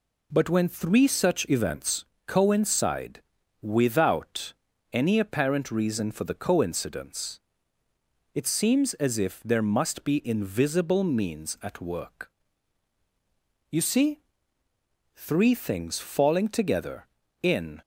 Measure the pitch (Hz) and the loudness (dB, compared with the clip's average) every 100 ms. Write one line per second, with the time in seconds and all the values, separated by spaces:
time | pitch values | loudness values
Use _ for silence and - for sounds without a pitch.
0 | _ _ _ 147 160 180 175 - 165 226 | _ _ _ 0 2 2 0 -2 2 4
1 | 269 - 185 - - 131 98 73 - - | 4 4 0 0 0 2 2 -2 -6 -6
2 | - _ - 185 196 208 208 - 98 69 | -8 _ -2 2 4 2 0 0 0 -2
3 | 62 - _ _ _ _ 110 110 120 117 | -8 -16 _ _ _ _ 0 2 4 4
4 | 156 82 - - - _ _ _ _ 117 | 2 2 -4 -12 -12 _ _ _ _ -2
5 | 156 220 208 151 135 139 135 110 110 110 | 2 2 0 -2 0 0 -2 -2 -2 -2
6 | 107 - 90 90 - 180 98 78 80 - | -4 -4 -6 -4 2 2 2 -2 -8 -10
7 | 69 - - - _ _ _ _ _ _ | -12 -10 -12 -14 _ _ _ _ _ _
8 | _ _ _ 147 - - 214 269 269 - | _ _ _ -6 -4 0 2 2 0 -2
9 | 139 113 95 - 113 117 104 110 160 - | -2 0 -2 -4 -2 0 2 0 0 -4
10 | - 143 120 110 98 98 147 170 170 185 | -2 -2 -2 -4 -2 0 2 0 0 0
11 | 190 120 92 78 78 - 98 - 87 85 | 2 0 -2 -6 -10 -10 -10 -10 -8 -8
12 | - _ - _ _ _ _ _ _ _ | -8 _ -20 _ _ _ _ _ _ _
13 | _ _ _ _ _ _ _ 156 - 254 | _ _ _ _ _ _ _ -2 0 2
14 | 294 294 _ _ _ _ _ _ _ _ | 2 0 _ _ _ _ _ _ _ _
15 | _ _ - 156 233 240 - 92 85 - | _ _ -2 4 4 2 -2 -4 -4 -8
16 | - - 143 175 214 - 185 90 73 65 | -6 2 2 2 -2 -2 0 -2 -2 -12
17 | - _ _ _ 175 127 82 76 | -16 _ _ _ 0 0 -4 -10